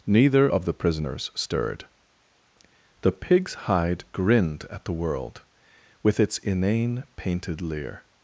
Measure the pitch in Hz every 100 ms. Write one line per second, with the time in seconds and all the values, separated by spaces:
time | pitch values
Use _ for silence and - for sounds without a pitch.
0 | - 107 135 135 135 95 90 - 87 78
1 | 71 73 - - - 76 57 50 - _
2 | _ _ _ _ _ _ _ _ _ _
3 | 95 - - 185 185 - - 92 85 87
4 | - - 92 120 85 76 - - - 82
5 | 82 69 60 - _ _ _ _ _ _
6 | 107 107 104 - - 92 95 113 120 120
7 | - - 95 87 - 80 82 76 64 -
8 | _ _